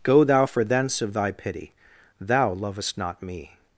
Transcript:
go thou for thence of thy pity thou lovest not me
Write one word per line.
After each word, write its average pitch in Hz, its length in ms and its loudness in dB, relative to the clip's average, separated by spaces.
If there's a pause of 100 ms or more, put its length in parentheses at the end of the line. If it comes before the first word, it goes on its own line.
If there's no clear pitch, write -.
go 143 200 6
thou 135 220 4
for 127 200 0
thence 127 380 -2
of 101 120 -4
thy 101 180 -2
pity 85 420 -10 (460)
thou 117 320 0
lovest 98 460 -8
not 90 260 -6
me 90 360 -14 (180)